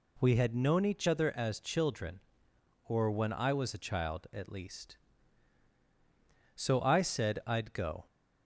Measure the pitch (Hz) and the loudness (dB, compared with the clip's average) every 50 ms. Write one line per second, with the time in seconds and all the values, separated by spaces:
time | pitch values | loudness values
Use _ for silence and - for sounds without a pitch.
0 | _ _ _ - 131 127 123 113 127 117 113 123 127 143 160 185 202 208 202 - | _ _ _ 2 4 4 6 6 4 2 2 2 2 4 4 4 2 0 -2 0
1 | - 175 160 151 160 147 - 123 117 110 104 - - - - 165 160 147 117 - | 0 0 2 2 2 0 0 0 -2 -2 -4 -4 -8 -4 0 0 0 0 0 -4
2 | 95 80 92 95 - _ _ _ _ _ _ _ _ _ _ _ _ - 117 113 | -8 -8 -10 -12 -20 _ _ _ _ _ _ _ _ _ _ _ _ -2 0 2
3 | 110 107 104 104 110 107 104 - 120 135 139 139 131 113 - - - - 107 90 | 2 2 2 0 0 0 0 -2 0 0 0 0 -2 -4 -4 -8 -6 -4 -2 -2
4 | 82 80 78 82 - - - 107 95 - - 98 87 85 - - - - - _ | -2 -2 -4 -6 -10 -10 -10 -10 -10 -8 -8 -10 -10 -10 -12 -16 -16 -18 -20 _
5 | _ _ _ _ _ _ _ _ _ _ _ _ _ _ _ _ _ _ _ _ | _ _ _ _ _ _ _ _ _ _ _ _ _ _ _ _ _ _ _ _
6 | _ _ _ _ _ _ _ _ _ _ _ - - - 135 123 - 131 151 185 | _ _ _ _ _ _ _ _ _ _ _ -6 0 2 2 2 4 4 4 4
7 | 180 - - - 113 107 107 - - 120 117 113 113 - _ - 92 78 80 87 | 2 0 -2 0 0 0 0 -2 -2 -2 -2 -2 -2 -4 _ -4 -4 -4 -4 -6
8 | - _ _ _ _ _ _ _ _ | -12 _ _ _ _ _ _ _ _